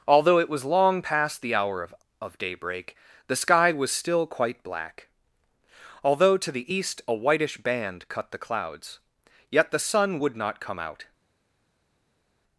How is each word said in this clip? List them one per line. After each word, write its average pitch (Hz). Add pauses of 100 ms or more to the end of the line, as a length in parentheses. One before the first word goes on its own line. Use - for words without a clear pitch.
Although 151
it 160
was 139
long 185
past 151
the 117
hour 101
of 85 (280)
of 101
daybreak, 90 (320)
the 127
sky 175
was 139
still 170
quite 123
black. 82 (960)
Although 165
to 190
the 127
east 190
a 120
whitish 143
band 107
cut -
the -
clouds, 82 (520)
yet 151
the -
sun 196
would 135
not 107
come 95
out. 80 (1500)